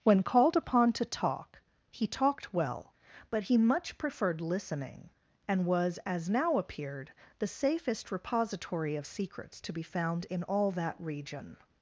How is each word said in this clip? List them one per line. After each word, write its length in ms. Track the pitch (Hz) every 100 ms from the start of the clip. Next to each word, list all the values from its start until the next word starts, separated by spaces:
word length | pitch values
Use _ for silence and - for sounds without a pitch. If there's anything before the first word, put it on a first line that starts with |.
When 200 | - 196
called 340 | - 247 285 339
upon 360 | - 247 233
to 120 | -
talk, 540 | 233 - 160 - - - _ _ _
he 160 | - 208
talked 480 | - 269 277 -
well, 400 | 175 139 - - _ _ - -
but 140 | 220
he 160 | 202 240
much 400 | 226 311 - -
preferred 440 | 294 - 190 160
listening, 680 | 165 185 - 143 131 - - _ _ _
and 200 | - 190
was, 340 | 175 175 175 175
as 240 | - 175 165
now 300 | 226 330 262
appeared, 540 | - - 143 139 135 _ - _
the 100 | 214
safest 640 | - 277 330 - 220 -
repository 880 | 185 - 233 226 180 - 170 156 147
of 100 |
secrets 560 | 139 - 190 - - -
to 120 | -
be 100 | 160
found 420 | 160 180 165 170 175
in 100 | 180
all 260 | - 202 202
that 240 | 180 165 -
region. 580 | 165 147 143 143 - - _ _